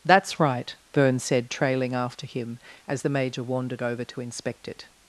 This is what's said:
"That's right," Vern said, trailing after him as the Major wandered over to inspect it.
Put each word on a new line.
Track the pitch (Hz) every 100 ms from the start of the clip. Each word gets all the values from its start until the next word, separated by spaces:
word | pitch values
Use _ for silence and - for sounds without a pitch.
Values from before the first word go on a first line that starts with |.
"That's | - 190 - -
right," | 151 123 - - _
Vern | 151 135 127
said, | - 127 120
trailing | - 139 131 127
after | 127 123 - 139
him | 131 117 120 - - -
as | 139
the | 151
Major | 139 131 131
wandered | 123 127 127 123
over | 123 120
to | 120 -
inspect | 120 - 127 117 -
it. | - - _